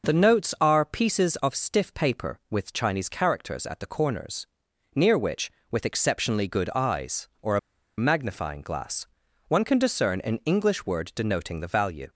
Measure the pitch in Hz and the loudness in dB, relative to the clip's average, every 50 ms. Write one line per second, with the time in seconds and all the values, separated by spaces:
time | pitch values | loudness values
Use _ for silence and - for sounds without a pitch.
0 | - - 151 165 190 220 233 214 - - - _ 156 151 156 156 151 _ - - | 2 2 4 6 6 6 6 4 2 -4 0 _ 4 4 4 4 2 _ -2 -2
1 | 233 220 - - 185 175 - - - 135 - - - - - 208 190 - _ - | 0 0 2 2 0 0 0 -2 -2 -2 -2 -4 -8 0 0 0 0 0 _ 0
2 | 160 139 117 - - 71 62 _ _ _ 107 104 - - - - 120 107 95 98 | 0 0 0 0 -4 -8 -8 _ _ _ -2 -2 -2 -2 -6 -2 0 0 0 0
3 | 92 - - - 185 180 131 - - - 76 64 - - - _ - - - - | -4 -4 -2 0 2 2 2 0 -4 -8 -8 -8 -6 -8 -8 _ -10 -8 -2 0
4 | 156 143 117 80 - - - - - _ _ _ _ _ _ _ _ _ _ 135 | 0 0 0 -4 -6 -8 -10 -12 -12 _ _ _ _ _ _ _ _ _ _ 2
5 | 165 214 226 151 104 85 - - - - _ _ _ _ - 113 - 113 - - | 4 4 4 2 2 -2 -2 -4 -8 -8 _ _ _ _ -4 -2 -2 -2 -4 0
6 | - 143 120 - - - 110 104 101 92 - 101 90 92 - 127 131 127 95 73 | 0 0 0 0 0 0 0 0 0 0 0 0 0 0 -2 -2 0 0 -2 -2
7 | 65 64 - - - _ _ _ - 107 104 101 _ _ _ _ _ _ _ - | -4 -6 -8 -10 -10 _ _ _ -2 0 0 0 _ _ _ _ _ _ _ -2
8 | 113 139 160 160 131 104 90 - - 76 73 73 73 - 80 69 60 - - - | 0 2 0 0 -2 -8 -6 -6 -6 -6 -6 -10 -8 -6 -6 -6 -6 -8 -10 -12
9 | - _ _ _ _ _ _ _ _ _ 147 190 220 - 277 247 262 247 - - | -12 _ _ _ _ _ _ _ _ _ 0 2 4 2 2 2 4 2 2 0
10 | 123 98 92 95 - 110 110 - _ 151 175 208 196 208 190 - - - 90 82 | 0 0 0 0 0 -2 -2 0 _ 0 0 2 2 2 0 0 -2 -2 -2 -2
11 | 80 - _ - 110 107 98 87 - - 87 80 78 87 - 107 101 98 82 71 | -2 -4 _ -4 -2 0 0 -2 -2 -4 -6 -6 -4 -2 0 0 0 0 -4 -8
12 | 67 - _ | -12 -12 _